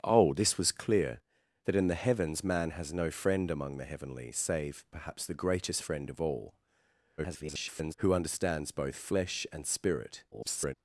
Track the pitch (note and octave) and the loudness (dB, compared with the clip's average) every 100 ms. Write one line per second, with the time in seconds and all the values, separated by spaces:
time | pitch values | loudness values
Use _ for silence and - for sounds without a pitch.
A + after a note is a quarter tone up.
0 | - A2+ E2 C#2 G#2+ - F2 - - G#2+ | 8 8 8 6 2 4 0 0 2 4
1 | C#2 A#1 _ _ _ _ - F#2+ F#2 E2+ | 4 -4 _ _ _ _ 0 4 4 2
2 | B2+ A2+ E2 D#2 G2 F2+ E2 E2 D2+ F2 | 2 2 0 0 0 0 0 -4 -6 -2
3 | E2 - G2 F#2+ F2+ D2+ C#2+ C#2 C2 D2+ | -2 0 2 2 2 -2 -4 -6 -8 -10
4 | C2+ B1+ A#1+ - - E2 D2 - _ D#2+ | -10 -10 -8 -4 -2 0 -2 -8 _ -12
5 | D2 - - D#2 F2+ F#2 - F2 - D2+ | -12 -10 -8 -2 0 0 0 -4 -4 -4
6 | C#2 - D#2+ B1+ G1+ _ _ _ _ _ | -6 -2 -2 -2 -8 _ _ _ _ _
7 | _ - F2 D#2+ D2+ C2+ - - D#2 - | _ -6 -6 -6 -8 -8 -8 -6 -6 2
8 | G2 F2+ D#2+ - F2+ D#2+ D2 - C#2 - | 4 4 2 0 0 0 -4 -4 -4 -6
9 | - F#2+ F2+ - - D#2+ D2 - G2+ D#2+ | 0 0 0 -4 -6 -8 -6 -2 0 0
10 | - - _ - - - D2 C2 | -4 -16 _ -10 -6 -2 -4 -2